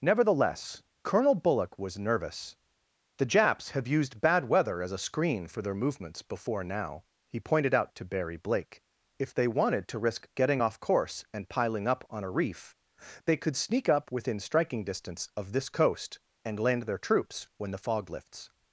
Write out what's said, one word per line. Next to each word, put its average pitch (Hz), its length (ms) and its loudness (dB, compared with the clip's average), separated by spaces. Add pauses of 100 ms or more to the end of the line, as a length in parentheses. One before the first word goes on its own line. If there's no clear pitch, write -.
Nevertheless, 170 760 2 (220)
Colonel 262 320 4
Bullock 135 420 2
was 95 220 -6
nervous. 101 580 -2 (640)
"The 139 60 2
Japs 151 520 2
have 120 100 -4
used 139 320 0
bad 165 260 4
weather 117 360 2
as 92 100 -4
a 98 60 -4
screen 127 500 -2
for 107 140 -8
their 98 140 -2
movements 101 480 -4
before 104 400 -6
now," 90 420 -6 (220)
he 120 120 -8
pointed 135 360 2
out 113 180 2
to - 120 -12
Barry 90 320 -4
Blake. 101 440 -4 (380)
"If - 160 -4
they 123 120 2
wanted 123 420 0
to 117 100 -6
risk 110 340 -2
getting 131 300 2
off 113 180 0
course - 460 0 (100)
and 104 140 -8
piling 113 400 0
up 127 200 -2
on 107 140 -8
a 95 80 -6
reef, 113 460 -4 (480)
they 160 120 4
could 143 200 -2
sneak 254 320 0
up 147 240 2
within 113 260 -2
striking 127 460 0
distance 92 520 -8
of 98 140 -6
this 131 180 -2
coast, - 520 0 (240)
and 107 160 -4
land 120 240 2
their 104 140 -4
troops - 580 -2
when 98 160 -4
the 98 120 -8
fog 107 240 -2
lifts." - 420 -12 (220)